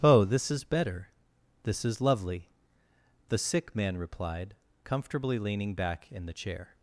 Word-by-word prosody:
"Oh, 135 -9 +11
this 130 +6 +2
is 145 -2 0
better, 135 - 0 0.5
this 110 +2 -1
is 115 -1 0
lovely," 90 -10 +2 0.8
the 115 - +3
sick 155 - +1
man 100 -4 0
replied, 85 +2 -6 0.3
comfortably 130 -2 -1
leaning 105 -1 -2
back 85 -3 -3
in 90 -3 -10
the 85 - -8
chair. - - -8
105 Hz, 150 wpm, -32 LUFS, 90-130 Hz, 0.8 s, Oh